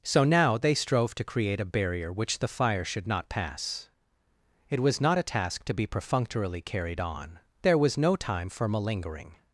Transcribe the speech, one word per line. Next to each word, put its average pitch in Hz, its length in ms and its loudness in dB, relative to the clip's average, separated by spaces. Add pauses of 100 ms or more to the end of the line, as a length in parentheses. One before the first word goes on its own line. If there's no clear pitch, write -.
So 143 200 4
now 147 340 6
they 151 160 2
strove 120 420 2
to - 80 -4
create 101 360 0
a 107 60 -2
barrier 87 460 0
which 104 280 -4
the 120 80 0
fire 110 360 0
should 92 240 -6
not 98 220 -2
pass. - 600 -6 (800)
It 135 100 0
was 135 220 2
not 170 180 4
a 175 60 0
task - 420 -4
to 113 80 -2
be 104 120 0
perfunctorily 101 760 -2
carried 85 380 -4
on, 82 400 -8 (220)
there 175 160 4
was 143 200 4
no 170 180 2
time 92 320 -4
for 113 200 -4
malingering. 92 680 -4 (180)